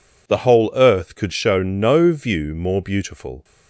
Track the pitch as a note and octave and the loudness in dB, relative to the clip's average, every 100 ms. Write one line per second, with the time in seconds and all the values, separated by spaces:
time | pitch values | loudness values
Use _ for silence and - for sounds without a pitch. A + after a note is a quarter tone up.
0 | _ _ _ G#2 B2 A#2 A2 C3 C3 F#2+ | _ _ _ -2 4 4 2 4 4 4
1 | - - G2 - A2+ F#2+ F#2+ G2 A2 D3+ | -4 -10 -8 -2 0 0 -2 -2 0 2
2 | E3+ D#3 B2 F2 D2+ D#2+ F2+ G2 F#2+ G2 | 2 0 -4 -4 -4 -6 -4 -4 -4 -6
3 | - - - C2 _ _ | -6 -14 -16 -16 _ _